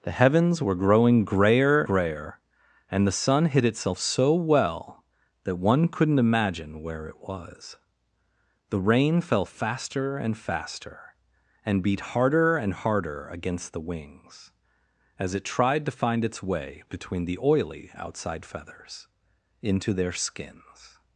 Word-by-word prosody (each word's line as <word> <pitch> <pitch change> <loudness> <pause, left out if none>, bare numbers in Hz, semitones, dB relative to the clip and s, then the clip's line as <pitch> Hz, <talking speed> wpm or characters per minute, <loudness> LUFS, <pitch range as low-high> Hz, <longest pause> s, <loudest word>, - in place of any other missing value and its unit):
The - - -6
heavens 165 +6 +4
were 100 - +1
growing 110 +4 +5
grayer 115 +10 +4
grayer 80 -6 -3 0.5
and 100 +1 +1
the 100 - +2
sun 135 - +2
hid 140 -6 +3
itself 95 -5 -2
so 130 +9 +2
well 160 -4 0 0.4
that 90 - -4
one 110 - +3
couldn't 160 -4 +2
imagine 95 -10 0
where 80 -1 -9
it - - -17
was. 95 -3 -13 0.9
The 100 - -2
rain 135 - +3
fell 170 - 0
faster 135 +4 -5
and 115 -4 -4
faster, 110 - -9 0.5
and 100 -3 0
beat 100 -1 0
harder 160 +7 +2
and 105 - -2
harder 85 -4 -3
against 90 +1 -8
the 85 - -8
wings, 80 -3 -13 0.7
as 95 0 -4
it 100 - -4
tried 135 +8 0
to 145 - -3
find 115 -3 -1
its 115 0 -5
way 95 -8 -6
between 90 -2 -7
the 90 +1 -5
oily 145 +3 0
outside - - -10
feathers, - - -15 0.5
into 95 +3 -1
their 90 -2 -3
skins. - - -9
110 Hz, 140 wpm, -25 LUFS, 90-135 Hz, 0.9 s, growing